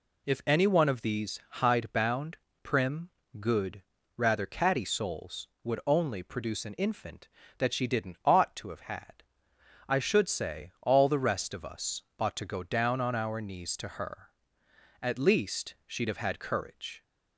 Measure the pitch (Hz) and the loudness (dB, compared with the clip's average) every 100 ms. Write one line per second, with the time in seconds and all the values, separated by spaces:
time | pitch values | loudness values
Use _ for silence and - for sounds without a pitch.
0 | _ _ - 135 - 151 202 185 151 123 | _ _ -4 -2 2 4 6 6 4 2
1 | 110 107 104 - _ - 127 120 113 113 | 0 -2 -4 -8 _ 0 2 2 0 0
2 | 113 127 156 - _ _ - 139 131 151 | 0 -2 -6 -12 _ _ 0 0 2 -2
3 | 170 _ _ 107 107 113 95 98 _ _ | -10 _ _ -4 0 2 0 -8 _ _
4 | _ - 117 107 98 - 180 165 92 - | _ 0 2 2 -2 2 2 2 -2 -4
5 | 101 80 - - - _ 117 113 - 156 | -4 -4 -10 -14 -14 _ -6 -4 2 2
6 | 160 101 - 127 113 110 107 - 202 214 | 2 -4 -6 -6 -4 -6 -8 -4 -4 -4
7 | 82 82 - _ - _ 127 - 123 117 | -12 -16 -20 _ -20 _ -2 0 0 -2
8 | 92 87 - 180 - - 98 80 - 101 | -4 -2 4 4 4 -4 -12 -12 -10 -12
9 | - - _ _ _ _ _ - - 135 | -12 -20 _ _ _ _ _ -20 -2 -2
10 | - 208 202 - 90 78 90 _ - 135 | 4 4 4 -2 -4 -6 -12 _ 4 6
11 | 139 143 127 98 - 95 76 - - - | 6 4 2 0 -4 -8 -10 -8 -8 -8
12 | _ _ 107 - 98 98 87 117 120 131 | _ _ -2 -2 -6 -6 -2 0 0 0
13 | 123 120 110 110 104 90 87 - 101 - | -2 -2 -4 -4 -6 -8 -8 -8 -10 -8
14 | 98 - - _ _ _ _ _ _ _ | -8 -8 -18 _ _ _ _ _ _ _
15 | 123 123 151 214 98 - - - _ - | -6 2 4 4 0 -6 -10 -16 _ -4
16 | 110 98 104 - - 101 - _ - - | -4 -2 -4 -4 -4 -4 -4 _ -16 -16
17 | _ _ _ | _ _ _